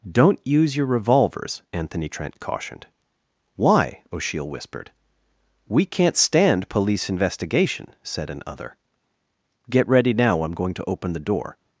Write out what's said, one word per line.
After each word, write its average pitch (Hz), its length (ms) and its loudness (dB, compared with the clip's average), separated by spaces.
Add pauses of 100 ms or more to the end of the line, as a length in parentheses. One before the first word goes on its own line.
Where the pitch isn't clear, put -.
"Don't 131 340 4
use 143 320 2
your 143 100 0
revolvers," 120 760 0 (100)
Anthony 80 380 -4
Trent - 300 -10
cautioned. - 480 -10 (680)
"Why?" 110 460 2 (100)
O'Sheill 78 380 -6
whispered. 64 420 -12 (760)
"We 139 180 2
can't 180 320 0
stand 151 520 2
police 101 400 0
investigation," 95 920 -2
said - 280 -8
an 71 180 -10
other. 60 300 -14 (920)
"Get 127 180 2
ready 127 260 4
now 104 300 2
I'm 80 100 -4
going 92 220 -2
to - 120 -8
open 92 260 -4
the 80 60 -6
door." 76 380 -4 (240)